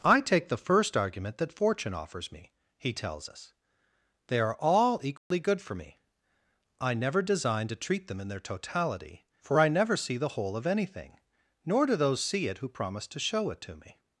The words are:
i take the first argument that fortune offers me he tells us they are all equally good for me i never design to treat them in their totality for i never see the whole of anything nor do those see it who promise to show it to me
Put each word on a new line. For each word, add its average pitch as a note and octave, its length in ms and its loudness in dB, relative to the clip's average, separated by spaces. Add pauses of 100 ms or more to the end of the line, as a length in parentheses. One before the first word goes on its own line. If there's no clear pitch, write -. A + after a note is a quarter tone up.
i C4+ 180 6
take F#3 280 2
the A#2+ 80 0
first G3 400 2
argument G2 440 -2
that D#3+ 120 -4
fortune G#3 420 -2
offers E2 380 -10
me - 200 -20 (260)
he B2 160 -4
tells D#2 360 -8
us - 280 -20 (720)
they A#2+ 140 0
are A2 160 0
all A3 460 4
equally C#3+ 360 -4
good G3 240 0
for G#2 120 -8
me D#2 240 -12 (800)
i B2+ 140 0
never C3+ 300 2
design B2 460 0
to A2 80 -4
treat G3 300 -4
them F#2+ 140 -6
in G2 80 -6
their G2 120 -6
totality F#2+ 840 -6 (160)
for C#3+ 180 2
i D#3 100 8
never F#3+ 280 2
see B2 220 -4
the C#3+ 180 -4
whole G2+ 180 -2
of A#2+ 120 -4
anything F3+ 520 -4 (460)
nor B3 220 4
do B3 100 2
those C#3 260 2
see F#3+ 240 -2
it F#2+ 120 -2
who C3 100 -6
promise G2+ 380 -6
to - 200 -8
show G#3+ 220 -2
it F2+ 140 -8
to E2 140 -14
me - 200 -20 (240)